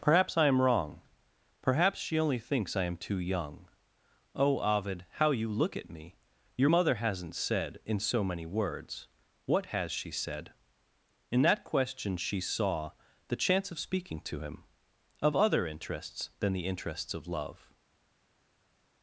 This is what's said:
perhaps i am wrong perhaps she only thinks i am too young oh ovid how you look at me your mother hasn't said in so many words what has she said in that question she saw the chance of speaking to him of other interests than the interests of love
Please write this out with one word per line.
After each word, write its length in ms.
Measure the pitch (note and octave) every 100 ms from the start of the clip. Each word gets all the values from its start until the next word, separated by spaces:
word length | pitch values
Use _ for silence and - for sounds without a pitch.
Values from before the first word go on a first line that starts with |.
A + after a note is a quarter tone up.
perhaps 340 | - E3+ F#3
i 120 | - D3+
am 120 | C3
wrong 440 | C3 A2 D2+ - - _ _ _ _ _
perhaps 380 | - C3 F#3 -
she 180 | - D#3
only 220 | D#3 B2+
thinks 360 | - C#3 G2
i 100 | G2+
am 120 | F2+ F2
too 220 | - G2
young 500 | F2+ F#2 D2 D#2 F2 _ _ _ _ _ _
oh 240 | - C#3 C#3
ovid 480 | G#2+ G#2 G2 F#2 F2+ -
how 100 | D#3
you 220 | B2+ A2
look 260 | G#2 F3+ -
at 140 | -
me 260 | D#2+ E2 _ _ _ _ -
your 140 | C#3
mother 260 | E3+ E3
hasn't 400 | G#2+ A#2 F#2 E2+
said 460 | - - G#2 D#2 -
in 140 | - G#2
so 240 | - A#2
many 240 | G2 E2+ E2
words 600 | G2+ F#2+ D2 - - - _ _ _
what 220 | - F3 F#3
has 160 | G2+ E2+
she 220 | - F2
said 400 | - - D2+ - _ _ _ _ _ _ _ _
in 100 | B2
that 220 | D#3 G3+
question 520 | - C#3+ B2+ - G2+ F#2
she 220 | - G2
saw 540 | - - G2+ E2 D2+ - _ _ _
the 80 |
chance 380 | C3+ - F#3 G3
of 60 | E3
speaking 420 | - F#3+ - D#2+
to 180 | - C#2+
him 240 | D2+ - - _ _ _ _ _
of 140 | D3+
other 320 | D#3+ G#3 D3 E2+
interests 640 | D#2 - D#2 - - - _
than 140 | G2+
the 140 | F#2+ F2
interests 460 | F2+ E2+ D#2 -
of 140 | E2 E2
love 460 | E2 D2 - - _ _ _ _ _ _ _ _ _ _ _ _ _